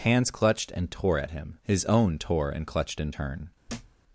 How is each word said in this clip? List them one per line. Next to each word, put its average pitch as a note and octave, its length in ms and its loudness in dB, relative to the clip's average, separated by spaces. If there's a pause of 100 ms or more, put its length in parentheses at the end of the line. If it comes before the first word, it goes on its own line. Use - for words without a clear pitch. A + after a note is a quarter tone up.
Hands B2 280 4
clutched - 420 2
and F2 180 -4
tore F2+ 300 2
at D2 120 -6
him, D#2+ 320 -10
his F#2+ 240 0
own G2+ 320 4
tore D2+ 320 0
and D#2 160 -4
clutched - 340 -2
in D2+ 100 -2
turn. D2 420 -6 (640)